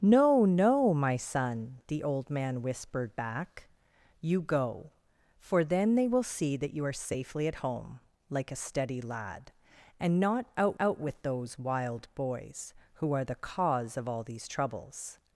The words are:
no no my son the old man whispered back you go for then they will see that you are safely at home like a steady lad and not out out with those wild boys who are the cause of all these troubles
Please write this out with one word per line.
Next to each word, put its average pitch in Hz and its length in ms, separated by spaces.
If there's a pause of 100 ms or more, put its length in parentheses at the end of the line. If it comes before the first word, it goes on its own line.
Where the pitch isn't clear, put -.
no 254 420
no 202 500
my 135 200
son 123 640 (100)
the 151 140
old 139 300
man 131 320
whispered 123 520
back 117 540 (500)
you 175 220
go 135 480 (480)
for 175 260
then 185 300
they 254 140
will 247 160
see 143 340
that 139 160
you 151 120
are 139 80
safely 151 540
at 160 80
home 120 440 (300)
like 139 220
a 139 40
steady 131 440
lad 117 520 (480)
and 175 200
not 214 280 (100)
out 202 220
out 208 220
with 147 220
those 123 360
wild 127 560
boys 127 580 (220)
who 151 180
are 135 120
the 127 100
cause 127 600
of 120 120
all 117 140
these 113 240
troubles - 720 (180)